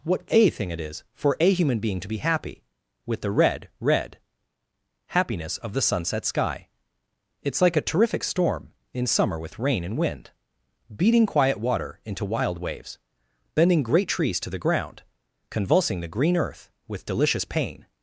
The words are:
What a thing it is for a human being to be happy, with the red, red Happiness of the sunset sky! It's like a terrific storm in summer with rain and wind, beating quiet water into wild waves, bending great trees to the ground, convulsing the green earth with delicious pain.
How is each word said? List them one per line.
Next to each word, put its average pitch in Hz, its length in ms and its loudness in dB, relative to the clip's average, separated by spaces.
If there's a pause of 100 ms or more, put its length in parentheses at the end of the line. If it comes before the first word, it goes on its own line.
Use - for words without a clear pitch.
What 170 260 -2
a 208 200 6
thing 92 220 -2
it 80 80 -4
is 78 240 -8 (100)
for - 260 2
a 180 120 6
human 156 280 2
being 98 200 0
to - 80 -8
be 107 100 -4
happy, 151 460 -4 (420)
with 117 160 -2
the 104 100 -2
red, 104 360 2 (140)
red 113 380 0 (880)
Happiness 95 500 -2
of 101 160 -8
the 131 80 -2
sunset 104 440 -2
sky! 92 440 -4 (760)
It's - 180 -2
like 175 140 4
a 147 60 2
terrific 190 420 0
storm 87 480 -2 (220)
in 123 140 -2
summer 113 300 0
with 80 220 -8
rain 113 240 0
and 98 140 -4
wind, 90 340 -4 (640)
beating 226 300 6
quiet 135 320 2
water 98 480 -2
into 107 180 -4
wild 101 360 -2
waves, 80 380 -8 (580)
bending 170 280 4
great 120 240 2
trees 123 320 -2
to - 100 -8
the 90 100 -6
ground, 110 440 -2 (460)
convulsing 107 500 2
the 85 80 -4
green 139 300 0
earth - 340 -6 (160)
with 101 180 -8
delicious 107 380 0
pain. 95 420 -6 (180)